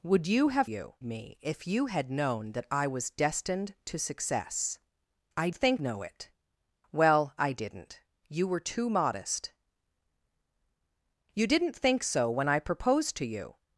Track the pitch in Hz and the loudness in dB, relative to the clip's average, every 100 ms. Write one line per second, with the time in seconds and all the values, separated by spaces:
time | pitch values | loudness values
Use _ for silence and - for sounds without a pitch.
0 | 165 190 160 233 294 262 240 208 - - | 4 2 4 2 4 2 0 -4 -8 -10
1 | 120 113 110 - 143 156 170 214 269 180 | -8 -8 -10 -8 -6 -6 -2 0 0 -2
2 | 131 135 143 113 107 113 - 143 143 131 | -2 0 0 -2 -4 -8 -4 -2 0 -2
3 | - - 151 - - 185 196 - - 160 | -6 -2 0 0 -4 -4 -4 -10 -10 -8
4 | - 143 - 120 - - - - _ _ | -6 -6 -2 -2 -4 -6 -6 -8 _ _
5 | _ _ _ - 170 170 - 254 135 104 | _ _ _ -4 -4 2 2 2 -2 -4
6 | 87 _ - _ _ _ _ _ _ - | -10 _ -20 _ _ _ _ _ _ 4
7 | 160 151 147 - 143 131 104 95 - - | 6 6 2 -2 -2 -2 -8 -8 -16 -20
8 | _ _ _ 151 185 175 - - 240 202 | _ _ _ -2 0 -2 -4 -4 0 2
9 | 143 98 - - - _ _ _ _ _ | 2 -2 -6 -8 -8 _ _ _ _ _
10 | _ _ _ _ _ _ _ _ _ _ | _ _ _ _ _ _ _ _ _ _
11 | _ _ _ - 220 311 339 - 262 254 | _ _ _ -2 2 4 2 2 2 2
12 | - 139 120 120 143 147 - 175 247 285 | 0 2 2 2 2 2 0 0 2 2
13 | 302 - 127 107 78 - _ | 2 -4 -6 -6 -10 -16 _